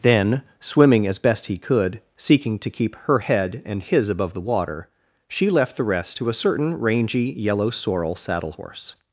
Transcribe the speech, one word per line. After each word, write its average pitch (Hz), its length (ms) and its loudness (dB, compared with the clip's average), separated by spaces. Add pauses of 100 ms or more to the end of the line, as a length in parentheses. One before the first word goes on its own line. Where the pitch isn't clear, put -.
Then, 117 420 4 (160)
swimming 131 460 6
as 95 140 -2
best 113 280 0
he 98 100 -4
could, 104 440 0 (160)
seeking 127 420 2
to - 100 -6
keep - 260 -2
her 135 240 0
head 98 480 -2
and 101 180 -6
his 120 260 2
above 92 240 -2
the 95 80 -6
water, 87 480 -4 (380)
she 196 240 0
left 147 260 0
the 139 60 -2
rest 95 360 -2
to 117 120 -2
a 113 60 -2
certain 165 440 -2
rangy, 117 580 0
yellow 104 340 0
sorrel 87 440 -2
saddle 85 380 -6
horse. - 460 -14 (160)